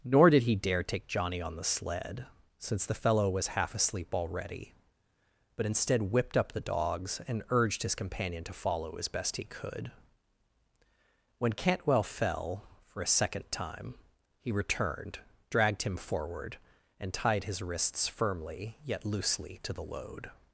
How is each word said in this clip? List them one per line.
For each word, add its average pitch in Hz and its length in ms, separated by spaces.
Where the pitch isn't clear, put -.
Nor 139 260
did 147 140
he 113 120
dare 90 280
take - 240
Johnny 90 340
on 85 160
the 85 60
sled, 95 640
since - 280
the 107 100
fellow 107 340
was 92 180
half - 280
asleep 95 400
already, 87 580
but 113 100
instead 107 460
whipped 123 260
up - 160
the - 60
dogs 87 680
and 110 220
urged 117 340
his - 120
companion 90 500
to - 80
follow 85 440
as 90 100
best - 300
he - 60
could. - 480
When 117 160
Cantwell 147 500
fell, 85 640
for - 160
a 87 60
second - 440
time, 101 440
he 123 120
returned, - 680
dragged 107 320
him 95 160
forward, 82 600
and 95 160
tied 107 300
his 95 180
wrists - 460
firmly, 95 760
yet 120 220
loosely, 95 580
to - 100
the 85 100
load. 80 460